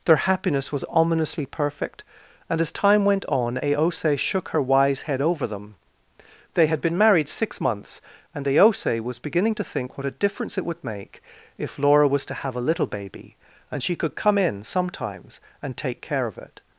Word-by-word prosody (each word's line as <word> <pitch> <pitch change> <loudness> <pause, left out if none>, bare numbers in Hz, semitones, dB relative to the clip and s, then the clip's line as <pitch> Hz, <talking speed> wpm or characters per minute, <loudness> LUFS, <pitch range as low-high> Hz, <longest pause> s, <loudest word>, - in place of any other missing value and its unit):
Their 160 +1 +5
happiness 145 -7 0
was 145 -2 -2
ominously 165 -2 +1
perfect. 145 +1 -4 0.5
And 165 - 0
as 165 -2 +1
time 205 0 +4
went 200 -1 +2
on 125 0 0
Eose 150 0 +1
shook 190 +5 -1
her 155 - +1
wise 135 +1 +3
head 140 -3 -2
over 155 -3 +1
them. 105 -1 -9 0.8
They 165 -3 +6
had 155 -1 -1
been 170 0 0
married 195 -8 +5
six 225 - -2
months, 110 -6 -3 0.3
and 140 -1 -6
Eose 140 - +4
was 125 +1 -5
beginning 180 - 0
to 210 - -3
think 125 +2 -6
what 140 - -4
a 135 - -2
difference 200 0 -2
it 190 - -1
would 170 -1 -5
make 105 -4 -8 0.4
if - - -6
Laura 145 +1 +6
was 140 0 +1
to - - -6
have 135 -2 -5
a 125 - -3
little 160 +7 +1
baby, 100 -1 -10 0.3
and 145 -4 -4
she 175 +6 -1
could 160 - -3
come 210 -1 +2
in 165 - +1
sometimes 180 - -4 0.2
and - - -5
take - - -5
care - - -1
of - - -9
it. - - -15
150 Hz, 195 wpm, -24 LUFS, 135-175 Hz, 0.8 s, They